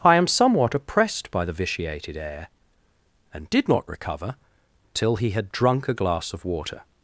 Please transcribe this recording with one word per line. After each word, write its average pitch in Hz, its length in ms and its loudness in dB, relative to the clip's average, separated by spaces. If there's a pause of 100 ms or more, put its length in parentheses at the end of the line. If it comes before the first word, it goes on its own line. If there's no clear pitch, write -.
I 170 120 8
am 175 120 4
somewhat 208 460 4
oppressed - 580 0
by 90 140 0
the 87 80 -4
vitiated 80 640 -6
air;” 78 320 -10 (840)
and 78 160 -12
did 269 200 0
not - 200 2
recover 85 480 -8 (580)
till 113 220 0
he 107 160 -2
had 101 200 -4
drunk 127 360 2
a 131 60 -2
glass 87 380 -2
of - 120 -12
water. 85 380 -6 (220)